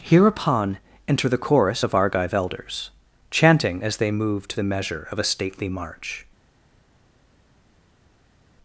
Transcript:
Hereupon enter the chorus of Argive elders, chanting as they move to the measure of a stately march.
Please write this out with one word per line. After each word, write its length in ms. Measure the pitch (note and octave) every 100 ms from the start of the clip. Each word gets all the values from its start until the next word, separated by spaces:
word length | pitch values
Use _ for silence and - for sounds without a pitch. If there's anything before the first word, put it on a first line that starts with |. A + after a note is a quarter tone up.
Hereupon 760 | - E3 G#3 - - A#2+ G2+ G2 _ _ -
enter 220 | C#3+ C3
the 80 | A#2+
chorus 480 | - D3 F#2+ A#2
of 100 | A2
Argive 400 | G2 G2 F#2 F2+
elders, 580 | G2+ F#2 - - - - _ _ _ _
chanting 500 | - D#3+ D#3+ G#2 F2
as 140 | G#2+ -
they 160 | G#2+
move 340 | G#2+ G#2+ G2+ -
to 100 | -
the 60 |
measure 460 | G2 G2 F#2 D#2+ -
of 80 | G#2
a 60 |
stately 460 | G#2 - F#2+ - G2
march. 560 | F#2 E2+ - - - - _ _ _ _ _ _ _ _ _ _ _ _ _ _ _ _ _ _ _ _ _ _ _